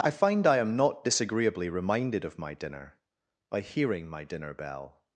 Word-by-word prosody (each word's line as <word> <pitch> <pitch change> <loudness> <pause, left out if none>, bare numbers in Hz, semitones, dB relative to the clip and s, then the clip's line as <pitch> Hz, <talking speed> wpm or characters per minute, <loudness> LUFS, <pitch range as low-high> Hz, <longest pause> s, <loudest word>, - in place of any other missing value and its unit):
I 150 - +5
find 200 +5 +3
I 135 - +7
am 115 -2 +1
not 140 +3 +2
disagreeably 110 -6 +1
reminded 105 +7 -1
of - - -10
my - - -8
dinner, 70 0 -11 0.6
by 100 - -1
hearing 100 - -2
my 75 -2 -10
dinner 75 0 -9
bell. 70 -2 -11
100 Hz, 175 wpm, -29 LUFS, 75-130 Hz, 0.6 s, I